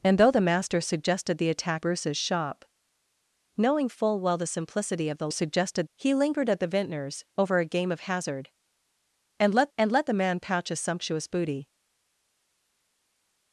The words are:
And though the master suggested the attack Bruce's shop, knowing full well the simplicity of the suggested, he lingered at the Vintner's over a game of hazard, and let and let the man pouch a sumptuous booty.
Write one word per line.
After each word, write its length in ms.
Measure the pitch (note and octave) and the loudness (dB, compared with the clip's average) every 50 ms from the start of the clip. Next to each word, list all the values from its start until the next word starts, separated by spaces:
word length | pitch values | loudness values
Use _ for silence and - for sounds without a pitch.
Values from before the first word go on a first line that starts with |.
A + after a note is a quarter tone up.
| - | 6
And 140 | F#3+ F#3+ | 4 6
though 140 | F#3+ G#3 B3+ | 8 6 6
the 100 | C4 - | 6 4
master 400 | F#3 E3+ E3+ F3+ F#3+ - - E3+ | 4 4 2 0 0 0 -2 -2
suggested 560 | E3 - F#3 D#3+ - - F3+ F#3 - - F3 | 0 -2 -4 -2 0 0 -2 0 0 -4 -2
the 120 | D#3 E3 E3 | 0 0 0
attack 360 | D#3+ - - F3+ D#3+ D#3+ | 0 -2 -2 -4 -4 -2
Bruce's 380 | - E3+ F3 - - D#3+ C#3+ - | -2 -2 -2 -2 -2 -4 -4 -4
shop, 480 | - - F#3 E3+ D#3 C#3+ - _ - _ _ _ _ _ _ _ _ _ _ _ _ _ _ _ _ _ _ | -4 -2 -2 -2 -2 -6 -8 _ -18 _ _ _ _ _ _ _ _ _ _ _ _ _ _ _ _ _ _
knowing 320 | - G#3+ B3+ D4 D4+ C#4 A#3 | 0 2 2 2 2 0 -2
full 320 | - - A3+ G#3+ G#3+ G3 | -2 -2 0 0 0 2
well 180 | F#3 F3+ F3 E3+ | 0 0 0 0
the 80 | F3 | -2
simplicity 600 | D#3+ - F3 E3 - - G#3 G3+ - G3 E3 D#3+ D3+ | -4 -4 -6 -6 -4 -4 -6 -4 -2 -4 -2 -2 -4
of 100 | D3 - | -2 -4
the 100 | D#3+ D3+ | -4 -6
suggested, 560 | D3 - F3 D3+ - F3+ F3+ F#3 - G3 E3+ - _ | -2 -2 -4 0 0 -2 -2 0 -2 -4 -4 -4 _
he 180 | _ - C4+ C#4 | _ 0 0 2
lingered 360 | C4+ C#4+ D4+ D4 D4 C4+ A3+ | 2 2 0 2 0 2 0
at 100 | - - | 2 0
the 80 | - | 0
Vintner's 580 | E3+ F3+ G3 G3+ - D#3+ D3 C#3 C#3 - - - _ _ | -2 0 -2 -2 -2 -6 -6 -6 -8 -10 -12 -16 _ _
over 220 | - G3 F#3 F#3+ F3+ | -2 0 2 2 2
a 60 | E3+ | 2
game 260 | D#3 - F3 F3+ F#3 | 0 -2 -2 0 0
of 100 | E3+ D#3 | -4 -4
hazard, 480 | - - F#3 F3+ E3+ D#3 C#3 C3+ C#3 - _ _ _ _ _ _ _ _ _ _ _ _ _ _ _ _ _ _ | -4 -4 -4 -4 -2 -4 -6 -8 -10 -14 _ _ _ _ _ _ _ _ _ _ _ _ _ _ _ _ _ _
and 140 | G#3 G#3 G3 | 2 4 4
let 160 | A#3+ C#4+ C#4+ _ | 4 2 2 _
and 140 | - A3 G#3+ | 0 0 2
let 160 | A3+ C#4+ D4+ | 2 2 2
the 60 | - A3 | 2 0
man 260 | G3 F#3+ F#3 F3+ F3+ | 0 2 0 0 -2
pouch 320 | - - F#3+ F3 F3 - | -2 -2 -2 -2 -2 -4
a 40 | E3+ | -6
sumptuous 520 | - - - E3+ F3 - - D#3+ D#3 - | -4 -4 -4 -4 -4 -4 -4 -4 -4 -4
booty. 420 | - - F3+ F3 D#3 C#3 - D3 _ _ _ _ _ _ _ _ _ _ _ _ _ _ _ _ _ _ _ _ _ _ _ _ _ _ _ _ _ _ _ _ _ _ _ _ _ | -4 -4 -2 -2 -2 -4 -6 -8 _ _ _ _ _ _ _ _ _ _ _ _ _ _ _ _ _ _ _ _ _ _ _ _ _ _ _ _ _ _ _ _ _ _ _ _ _